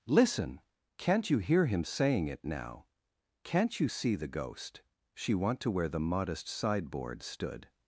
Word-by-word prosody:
Listen! 240 +1 +4 0.4
Can't 205 +5 +2
you - - +5
hear 175 +3 +5
him 95 - +1
saying 135 - +2
it 70 -2 -8
now? 65 -5 -7 0.6
Can't 215 +8 +1
you 150 -6 +3
see 120 -2 0
the 75 -5 -6
ghost?" 65 -2 -8 0.3
She - - 0
want 100 +7 +1
to 120 - +1
where 85 -5 0
the 80 - -3
modest 85 +1 -2
sideboard 85 - -3
stood. - - -7
95 Hz, 160 wpm, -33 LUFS, -, 0.6 s, you